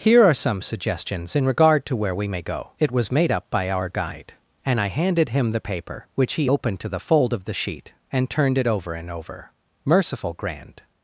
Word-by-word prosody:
"Here 235 +2 +9
are 185 -6 +8
some 105 -7 0
suggestions 85 -3 -3
in 140 -2 +3
regard 155 +3 +5
to 130 - -2
where 105 -5 -2
we 100 +2 -2
may 95 -3 -4
go; - - -7
it 150 - +3
was 120 -3 0
made 160 +6 +3
up - - -4
by 95 0 -1
our 95 -1 -1
guide;" - - -6 0.3
and 130 -3 +2
I 100 - +1
handed 165 - +1
him 130 -5 0
the 115 - -1
paper, 90 -6 -8
which 130 -2 +1
he 145 -5 +1
opened 120 -8 0
to - - -5
the 95 - -4
fold 130 - +3
of 105 -6 -3
the - - -6
sheet, - - -4 0.2
and 130 -1 0
turned 135 -3 +2
it 130 - +1
over 95 -7 -1
and 85 +1 -9
over. 85 -2 -11 0.3
"Merciful 160 - +2
Grand 85 - -9
120 Hz, 225 wpm, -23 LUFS, 95-145 Hz, 0.3 s, Here